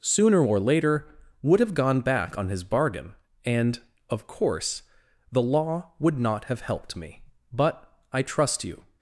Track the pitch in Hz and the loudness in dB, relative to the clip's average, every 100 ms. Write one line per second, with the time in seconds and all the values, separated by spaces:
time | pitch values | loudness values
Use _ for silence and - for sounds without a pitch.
0 | - - 220 190 127 101 107 156 151 151 | 0 2 4 6 4 2 2 2 2 -2
1 | - - - _ 139 196 233 151 131 131 | -4 -20 -20 _ 2 4 4 2 2 2
2 | 123 131 87 - 95 95 90 117 151 92 | 0 -2 -2 -4 -4 -4 -2 0 0 -4
3 | 78 - _ _ 127 120 117 117 _ _ | -14 -20 _ _ -2 2 2 0 _ _
4 | _ 107 - - 180 80 - - _ _ | _ -8 -8 -2 -2 -2 -6 -8 _ _
5 | _ _ _ 127 120 147 160 170 - _ | _ _ _ 0 2 0 0 -4 -8 _
6 | 156 139 117 107 - 120 - 92 - - | -2 0 -2 -2 -4 -6 -4 -6 -6 -14
7 | 80 - - _ _ 117 151 - - _ | -14 -18 -20 _ _ 0 0 -2 -20 _
8 | _ 131 135 - 143 - 95 78 _ _ | _ -6 -2 0 0 -2 -8 -12 _ _